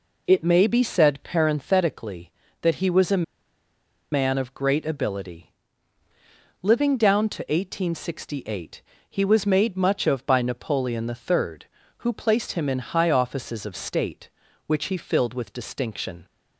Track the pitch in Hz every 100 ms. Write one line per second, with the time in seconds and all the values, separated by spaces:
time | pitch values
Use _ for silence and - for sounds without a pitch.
0 | _ _ - 185 170 170 208 233 247 -
1 | 151 143 - 175 156 151 - 190 170 -
2 | 110 90 90 _ _ _ 165 156 185 180
3 | 185 196 170 _ _ _ _ _ _ _
4 | _ 143 131 135 127 - 135 147 151 147
5 | 117 98 90 82 - _ _ _ _ _
6 | _ _ _ _ _ _ 190 226 285 262
7 | 208 202 214 - - 156 190 - 180 165
8 | - 165 - 143 - 101 82 - _ _
9 | _ - 196 214 202 190 220 185 180 -
10 | 165 135 - 127 123 123 - 143 127 117
11 | 117 117 - 175 92 78 - _ _ _
12 | 240 220 - 226 - - 143 131 - 165
13 | 170 139 123 131 - 113 107 - - 170
14 | 104 - - _ _ _ - 151 - 180
15 | - 151 120 123 117 - - - 120 -
16 | - 87 90 _ _